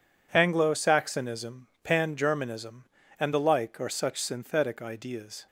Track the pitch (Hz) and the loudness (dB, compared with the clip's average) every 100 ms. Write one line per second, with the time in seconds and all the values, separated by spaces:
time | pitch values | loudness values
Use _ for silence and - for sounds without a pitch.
0 | _ _ _ 170 175 165 156 147 - 151 | _ _ _ 4 4 4 2 2 4 4
1 | - 147 123 117 113 127 123 _ - 165 | 2 -6 -6 -8 -10 -14 -20 _ 0 0
2 | 160 143 143 151 127 113 113 120 123 _ | 0 0 0 0 -4 -8 -12 -16 -20 _
3 | _ _ 147 147 151 147 113 - 123 - | _ _ 0 2 4 4 2 -6 -6 -2
4 | 139 - - 123 120 160 131 113 117 113 | -4 -4 -6 -8 -2 0 0 -4 -10 -10
5 | 127 120 104 - - | -8 -10 -10 -16 -16